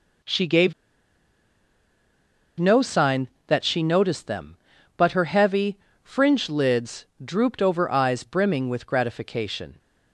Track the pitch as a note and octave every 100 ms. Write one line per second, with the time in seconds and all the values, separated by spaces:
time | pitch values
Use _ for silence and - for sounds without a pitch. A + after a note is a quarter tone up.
0 | _ _ - - F3 E3 F3+ - _ _
1 | _ _ _ _ _ _ _ _ _ _
2 | _ _ _ _ _ - F3+ A#3 C4 -
3 | C#3+ C3+ C3 _ _ C#3+ - E3+ D#3+ F3
4 | F#3+ D3+ - G2+ D2+ F2 _ _ _ -
5 | F3 F#3 D#3+ G3 G#3 G3 G3+ G3 _ _
6 | _ - C#4+ C#4 - D3 C3+ A#2+ A#2 -
7 | - _ C3 F3+ B3 - F#3+ E3+ F3 C3+
8 | C3 B2+ - F3+ G3+ C#3+ B2+ B2 - C3
9 | A#2+ - A2+ B2 G#2 - D#2 D2+ _ _
10 | _